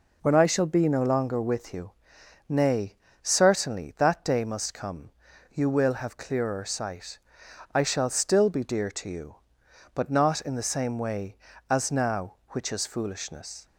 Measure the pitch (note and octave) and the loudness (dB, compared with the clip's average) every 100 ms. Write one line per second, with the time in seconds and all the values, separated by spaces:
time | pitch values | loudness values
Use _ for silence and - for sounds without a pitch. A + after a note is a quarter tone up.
0 | _ _ D3 D3+ E3+ - E3+ E3+ D#3+ C#3 | _ _ 4 6 6 2 2 4 4 2
1 | B2+ C3 C3 A#2+ A#2 A#2+ - F#2 F2+ _ | 2 2 0 -2 -2 -2 -4 -12 -12 _
2 | _ - - _ - C#3+ C#3+ A#2+ G2 _ | _ -20 -20 _ -4 2 2 2 -4 _
3 | _ _ - - F#3+ G3 - G#2 D2 - | _ _ -4 4 6 4 -4 -6 -10 2
4 | D3 E3+ - B2 A2+ A2 - - G2+ E2+ | 2 2 0 0 0 -6 -8 -8 -10 -10
5 | - _ _ - _ - C#3+ C#3 C3+ B2 | -16 _ _ -20 _ -2 0 4 2 0
6 | B2+ - - C3 A2+ G2 G2+ - G#2+ F2 | -8 -12 -6 -2 -2 -4 -6 -6 -8 -10
7 | - - _ _ - - - C#3 C#3+ - | -16 -18 _ _ -20 -20 -4 -2 0 0
8 | B2+ - - F#3+ G#3 D3+ A#2+ A2+ G2+ - | 0 -2 2 4 4 0 -4 -4 -4 -6
9 | G#2 E2+ D2+ - _ _ _ - - - | -10 -10 -12 -18 _ _ _ -20 -10 -6
10 | B2 C#3 D3+ D#3 D3 B2+ - C#3+ B2 A#2 | 0 4 4 2 -4 -4 -4 -2 -4 -4
11 | A2+ G#2+ G2 - - - _ C3 - C#3 | -4 -4 -8 -12 -20 -20 _ 0 0 0
12 | A#2+ G#2+ F#2 _ _ B2+ - G#2+ - A#2+ | 0 0 -6 _ _ -8 -6 -6 -4 -4
13 | G#2+ F#2 - D2 - - - | -4 -6 -12 -12 -14 -16 -18